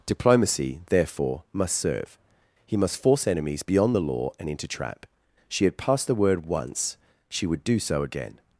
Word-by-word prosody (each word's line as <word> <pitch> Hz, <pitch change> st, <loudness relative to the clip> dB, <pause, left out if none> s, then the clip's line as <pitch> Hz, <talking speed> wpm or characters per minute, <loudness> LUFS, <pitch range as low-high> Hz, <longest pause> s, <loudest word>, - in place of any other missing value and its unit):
Diplomacy, 80 Hz, -, +3 dB
therefore, 65 Hz, +5 st, 0 dB
must 95 Hz, -2 st, +1 dB
serve. -, -, -3 dB, 0.5 s
He 110 Hz, -, -2 dB
must 95 Hz, -3 st, 0 dB
force 135 Hz, +1 st, +4 dB
enemies 75 Hz, -4 st, -1 dB
beyond 100 Hz, +5 st, +3 dB
the 100 Hz, -, +3 dB
law 65 Hz, -5 st, -3 dB
and 75 Hz, -, -7 dB
into 75 Hz, -1 st, -6 dB
trap. -, -, -7 dB, 0.4 s
She -, -, 0 dB
had -, -, +3 dB
passed 135 Hz, +1 st, +1 dB
the 130 Hz, -, +2 dB
word 95 Hz, -6 st, +2 dB
once; 85 Hz, -, -2 dB, 0.3 s
she -, -, -2 dB
would 80 Hz, -, -3 dB
do 120 Hz, -1 st, +3 dB
so 75 Hz, -7 st, -1 dB
again. 70 Hz, -, -8 dB
90 Hz, 175 wpm, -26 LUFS, 75-115 Hz, 0.5 s, force